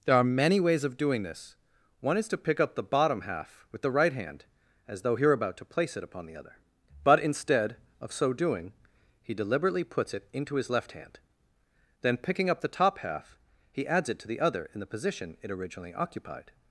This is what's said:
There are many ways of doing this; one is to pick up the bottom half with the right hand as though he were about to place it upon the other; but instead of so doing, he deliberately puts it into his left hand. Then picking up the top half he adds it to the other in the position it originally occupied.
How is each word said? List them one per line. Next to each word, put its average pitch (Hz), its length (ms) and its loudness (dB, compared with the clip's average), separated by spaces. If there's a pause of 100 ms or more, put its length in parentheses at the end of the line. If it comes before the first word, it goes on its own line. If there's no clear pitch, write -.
There 135 100 6
are 123 80 6
many 139 360 4
ways 165 240 2
of 127 140 -4
doing 139 240 0
this; - 360 -12 (420)
one 147 180 2
is 214 120 -2
to - 160 -4
pick 156 140 2
up 156 140 2
the 110 160 -6
bottom 139 320 4
half - 500 -10
with - 120 -8
the 139 80 2
right 151 200 4
hand 85 340 -10 (420)
as 98 160 -10
though 120 120 2
he 117 80 0
were 147 140 6
about 104 200 -4
to - 80 -14
place - 300 -2
it 92 80 -6
upon 87 220 -12
the 80 100 -16
other; - 220 -16 (460)
but 143 160 10
instead 127 580 0 (220)
of - 120 -12
so 131 220 0
doing, 113 400 -2 (480)
he 113 140 -6
deliberately 147 480 0
puts - 320 -2
it 101 180 -10
into 143 220 -6
his 127 160 -2
left 120 220 -2
hand. - 260 -18 (840)
Then 123 160 2
picking 185 320 0
up 170 120 0
the - 160 -4
top 190 280 4
half 80 320 -6 (340)
he 139 140 -4
adds 160 240 0
it 107 80 -2
to - 100 -16
the 113 120 -6
other 101 340 0
in 107 60 -8
the 101 100 -8
position 95 540 -6
it 101 80 -8
originally 90 420 -8
occupied. - 580 -8 (180)